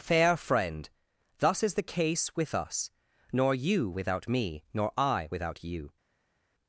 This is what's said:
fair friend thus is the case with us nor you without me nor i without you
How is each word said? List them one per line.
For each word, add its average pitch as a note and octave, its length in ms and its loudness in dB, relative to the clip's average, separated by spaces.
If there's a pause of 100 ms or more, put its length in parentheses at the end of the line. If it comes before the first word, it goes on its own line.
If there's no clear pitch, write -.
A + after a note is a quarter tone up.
fair E3+ 340 4
friend F2+ 540 0 (480)
thus E3+ 240 2
is G#3+ 140 0
the G3 80 0
case E3 520 -2
with D#3+ 200 -2
us - 340 -4 (420)
nor C3 220 4
you C#3 340 2
without F#2 400 -2
me A2 360 -2 (100)
nor G#2+ 240 0
i A#2 340 0
without E2+ 320 -4
you E2 280 -6 (760)